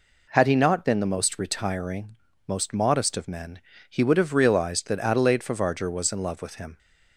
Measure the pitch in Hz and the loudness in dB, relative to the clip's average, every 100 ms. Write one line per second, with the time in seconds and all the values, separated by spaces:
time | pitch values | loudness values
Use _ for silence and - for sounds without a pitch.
0 | _ _ _ - 131 131 143 180 - 110 | _ _ _ 2 4 4 4 2 0 0
1 | 98 95 - - 95 - 101 95 90 95 | 0 0 -2 -4 -6 -4 -4 -4 -6 -8
2 | 107 110 _ _ - 95 - 104 110 143 | -10 -18 _ _ -6 -4 -4 0 2 2
3 | - - 87 85 82 90 _ - - - | 0 -6 -8 -10 -12 -16 _ -20 -8 0
4 | 123 165 160 139 127 98 85 87 - 101 | 4 4 2 4 6 4 2 -4 -4 -2
5 | 113 117 127 123 - 113 92 85 90 87 | 0 2 4 2 -2 -2 -2 -2 -4 -2
6 | 87 101 92 82 87 - 85 80 _ _ | -4 -4 -6 -6 -12 -12 -14 -14 _ _
7 | _ | _